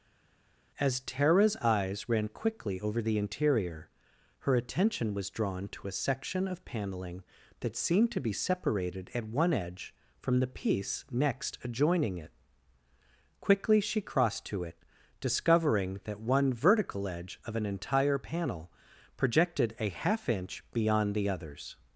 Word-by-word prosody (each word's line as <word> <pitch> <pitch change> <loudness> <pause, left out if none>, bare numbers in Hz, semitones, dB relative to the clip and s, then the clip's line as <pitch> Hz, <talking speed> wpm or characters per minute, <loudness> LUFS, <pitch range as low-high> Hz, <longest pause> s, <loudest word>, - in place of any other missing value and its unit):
As 130 -3 +1
Tara's 165 +12 +4
eyes 105 -2 0
ran 110 -2 +2
quickly 110 - -3
over 105 +3 -1
the 110 -1 +1
interior 105 - 0 0.5
her 135 -2 +2
attention 125 - +1
was 100 -1 -3
drawn 100 -3 -3
to - - -12
a 100 - -4
section 135 - -1
of 185 -1 -7
paneling 95 -5 -6 0.4
that - - -4
seemed 215 +7 +3
to - - -2
be 115 -4 -1
separated 95 - -1
at 120 -2 -2
one 155 +11 +2
edge 90 - -4 0.2
from 125 0 +1
the 130 - +1
piece 100 -5 -2
next 130 +1 -1
adjoining 130 - +1
it. 75 -5 -12 1.1
Quickly 200 +2 +5
she 210 +1 -1
crossed 125 - 0
to 95 -4 -3
it, 85 -1 -11 0.4
discovering 110 - +3
that 105 -1 -6
one 135 +4 +3
vertical 140 - +3
edge 90 0 -7
of 115 - -6
an 110 -2 -1
entire 135 +8 +1
panel 125 - -5 0.4
projected 130 -4 +2
a 105 -2 -1
half 215 - -1
inch 95 -5 -3
beyond 110 -2 +2
the 105 -1 0
others. 80 -7 -6
115 Hz, 140 wpm, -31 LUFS, 100-145 Hz, 1.1 s, Quickly